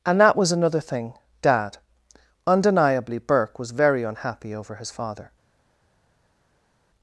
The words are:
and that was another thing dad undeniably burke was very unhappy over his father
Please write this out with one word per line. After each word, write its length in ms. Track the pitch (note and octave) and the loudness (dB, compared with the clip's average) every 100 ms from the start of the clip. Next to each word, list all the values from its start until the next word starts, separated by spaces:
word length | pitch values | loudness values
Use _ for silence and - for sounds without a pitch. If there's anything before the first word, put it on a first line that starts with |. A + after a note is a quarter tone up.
and 160 | F3+ F#3 | 0 4
that 160 | G#3+ | 4
was 160 | - F3+ | 4 0
another 300 | E3+ E3+ D#3+ | 0 0 -2
thing 320 | - B2+ A#2 - _ _ | -4 -8 -8 -16 _ _
dad 360 | D3 A#2+ G#2 - _ _ _ _ _ _ - | 2 2 -2 -14 _ _ _ _ _ _ 0
undeniably 720 | F#3 G3+ F#3 D3 C3 A#2 A#2 | 2 4 4 2 2 -4 -10
burke 400 | - C#3 G#2+ - | 0 0 0 -8
was 120 | A#2 | -12
very 320 | A#2+ D3 C3+ | 0 2 2
unhappy 500 | A2+ A2 B2+ A2 A2 | -4 -8 -10 -10 -12
over 200 | G#2+ G2+ | -12 -12
his 160 | G#2+ A#2 | -14 -14
father 400 | - A2+ G#2 - _ _ _ _ _ _ _ _ _ _ _ _ _ _ _ _ _ | -10 -10 -10 -16 _ _ _ _ _ _ _ _ _ _ _ _ _ _ _ _ _